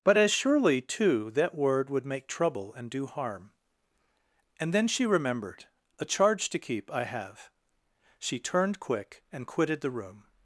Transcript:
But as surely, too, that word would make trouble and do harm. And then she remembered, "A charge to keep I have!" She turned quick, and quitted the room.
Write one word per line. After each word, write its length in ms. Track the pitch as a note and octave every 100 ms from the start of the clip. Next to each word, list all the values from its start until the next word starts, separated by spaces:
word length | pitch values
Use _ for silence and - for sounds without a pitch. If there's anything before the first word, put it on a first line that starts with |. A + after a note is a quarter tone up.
But 140 | - G#3
as 140 | G#3
surely, 500 | - C4 D4 G#3+ C3
too, 500 | - - G#3 A#2+ G#2+
that 220 | A#2 E3+
word 340 | D#3 C#3 C3+ C3
would 160 | C#3
make 220 | C3 C3+ -
trouble 460 | - E3+ B2+ G2
and 160 | B2+ A#2+
do 160 | C3
harm. 460 | C#3 - B2 G2 G2 _ _ _ _ _ _ _ _ _ _ _
And 140 | D#3+
then 140 | G3 A3+
she 180 | -
remembered, 600 | A#3+ F#3 C3+ B2 G2+ - - _ _ _
"A 60 |
charge 440 | - - G3+ G#3+ -
to 100 | F3+
keep 320 | - A2+ -
I 120 | C3+
have!" 460 | A2+ A2+ F#2+ G#2+ - _ _ _ _ _ _ _
She 200 | - B2
turned 400 | - F3+ F#3+ G3+
quick, 440 | - A2+ G2+ - _
and 160 | C#3+ B2
quitted 340 | - D#3 D3+
the 100 | C#3
room. 340 | B2 F#2+ G#2 _ _